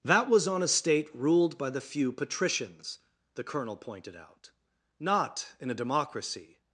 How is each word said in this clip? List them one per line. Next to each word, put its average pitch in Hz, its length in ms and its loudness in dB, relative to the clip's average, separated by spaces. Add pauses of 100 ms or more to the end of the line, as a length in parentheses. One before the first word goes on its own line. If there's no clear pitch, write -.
"That 214 260 4
was 208 180 6
on 185 160 0
a 170 40 2
state 151 460 2
ruled 156 440 2
by 135 120 -2
the 131 120 -4
few 135 300 0
patricians," 123 880 -4 (340)
the 123 100 -8
colonel 117 320 -6
pointed 95 400 -14
out, - 340 -20 (480)
"not 175 640 -2
in 131 100 -6
a 120 40 -2
democracy." 120 880 -4 (140)